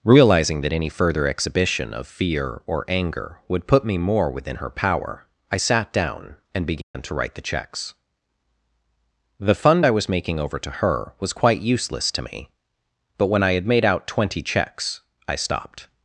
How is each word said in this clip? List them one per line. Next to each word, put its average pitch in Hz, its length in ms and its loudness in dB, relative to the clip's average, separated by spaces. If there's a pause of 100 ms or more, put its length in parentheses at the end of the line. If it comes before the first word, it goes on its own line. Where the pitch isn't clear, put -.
Realizing 95 580 6
that 73 120 -2
any 80 160 -2
further 78 380 0
exhibition 73 640 -2
of 60 140 -10
fear 71 580 -4
or 78 220 -4
anger 87 500 -4 (100)
would 90 200 -2
put 139 180 4
me 101 140 -2
more 90 320 0
within 65 240 -8
her 64 160 -10
power, - 560 -4 (240)
I 98 60 -2
sat 110 360 0
down 98 460 -4 (180)
and 90 100 -2
began 76 360 -6
to - 140 -10
write 62 200 -4
the - 60 -12
checks. - 540 -8 (1500)
The 101 140 4
fund 160 320 4
I 135 60 6
was 107 200 0
making 87 280 -2
over 73 200 -4
to 71 120 -10
her 67 480 -2
was - 140 -6
quite 110 300 2
useless 110 500 -2
to - 100 -8
me - 280 -14 (680)
but 98 100 4
when 101 140 4
I 92 100 4
had 92 140 0
made 117 200 4
out 95 200 0
twenty 95 360 -2
checks - 600 -4 (240)
I 73 100 -4
stopped. - 520 -8 (160)